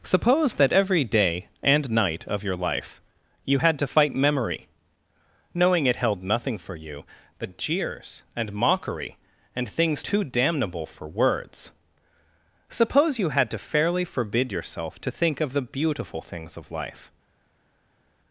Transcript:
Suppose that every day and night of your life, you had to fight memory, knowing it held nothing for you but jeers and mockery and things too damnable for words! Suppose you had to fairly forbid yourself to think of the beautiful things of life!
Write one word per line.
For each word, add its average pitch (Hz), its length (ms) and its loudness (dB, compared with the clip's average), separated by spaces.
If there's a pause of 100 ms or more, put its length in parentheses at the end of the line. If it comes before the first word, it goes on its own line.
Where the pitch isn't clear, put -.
Suppose 262 500 2
that 135 200 4
every 185 300 4
day 95 440 2 (140)
and 139 300 2
night 95 360 0
of 101 160 -2
your 95 120 -2
life, 85 460 -4 (440)
you 135 140 2
had 156 220 2
to 139 80 0
fight 147 280 2
memory, 135 540 0 (880)
knowing 175 320 4
it 123 80 4
held 104 280 0
nothing 110 360 0
for - 160 -10
you 76 280 -10 (360)
but 98 180 -8
jeers 151 680 -6 (120)
and 110 180 -4
mockery 104 640 0 (380)
and 123 140 -4
things 165 360 0
too 208 220 0
damnable 120 600 -2
for - 220 -12
words! 87 640 -2 (1000)
Suppose 269 520 2
you 180 80 2
had 131 240 2
to 107 60 -4
fairly 175 460 0
forbid 120 460 0
yourself 82 500 -6
to - 120 -4
think 165 280 -2
of 143 120 -2
the 139 100 0
beautiful 131 600 -4
things 82 340 -10
of 80 160 -12
life! - 400 -8 (1200)